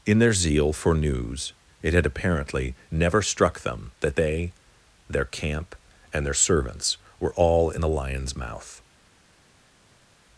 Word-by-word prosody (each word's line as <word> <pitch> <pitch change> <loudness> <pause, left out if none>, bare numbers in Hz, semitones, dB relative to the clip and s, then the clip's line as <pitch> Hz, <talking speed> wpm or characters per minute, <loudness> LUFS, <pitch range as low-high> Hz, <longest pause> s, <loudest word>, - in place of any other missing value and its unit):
In 105 0 +4
their 115 0 +7
zeal 75 -5 +3
for 85 - +2
news 70 -6 -3 0.3
it 80 - +1
had 90 -1 +5
apparently 70 -7 -2
never 85 +6 +3
struck 95 - +2
them - - -7
that - - -1
they, 80 +3 -1 0.6
their - - -1
camp, 75 +3 -6 0.4
and 75 - -1
their 70 -1 -2
servants - - +3 0.2
were - - -2
all 85 -1 +4
in 80 - -6
the 80 -1 0
lion's 65 -3 -4
mouth. 60 - -11
80 Hz, 140 wpm, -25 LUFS, 70-85 Hz, 0.6 s, their